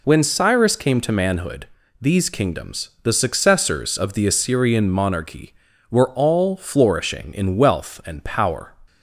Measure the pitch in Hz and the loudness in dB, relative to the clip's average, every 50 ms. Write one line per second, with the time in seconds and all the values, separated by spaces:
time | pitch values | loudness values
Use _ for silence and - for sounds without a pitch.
0 | _ 139 151 156 147 147 - - 175 208 247 247 226 208 - - - 143 131 120 | _ 4 4 4 4 2 0 0 2 2 4 4 4 2 0 0 0 0 0 0
1 | - - 110 101 92 95 92 87 87 - - - - - - _ _ _ _ _ | 0 0 0 0 2 0 0 -2 -4 -8 -10 -12 -16 -18 -20 _ _ _ _ _
2 | 117 139 175 185 170 - - - 104 90 80 - 58 50 - - - - _ _ | -2 0 2 2 0 -2 -4 -4 -4 -4 -4 -6 -10 -10 -10 -12 -12 -12 _ _
3 | _ 117 110 - - 127 - - - 196 196 180 - - 82 71 - - - - | _ -2 0 0 0 -2 -2 2 4 4 4 4 2 -2 -4 -4 -4 -6 -4 -4
4 | 98 98 - 107 104 101 - - - - 123 127 127 120 117 110 104 95 92 95 | -4 -4 -2 0 0 0 0 0 -2 -2 0 0 2 2 2 2 2 0 0 0
5 | 98 98 90 82 78 - - 64 - - _ _ _ _ _ _ _ _ 113 123 | 0 -2 -2 -4 -8 -10 -16 -18 -18 -20 _ _ _ _ _ _ _ _ 2 2
6 | 127 123 - 123 143 156 165 175 185 196 190 185 - - - 143 127 104 87 76 | 2 2 2 0 2 2 2 2 0 -2 -2 -6 -10 -2 2 4 4 4 4 0
7 | - - - - - - - 101 98 95 92 104 139 135 92 73 - - - - | -4 -6 -8 -8 -12 -12 -6 -4 -2 -2 2 4 4 4 2 0 -6 -12 -18 -16
8 | - - 80 73 - - - - 107 92 78 - - - - - - _ _ _ | -14 -12 -12 -10 -10 -6 -2 -2 -2 -2 -2 -6 -12 -18 -20 -20 -20 _ _ _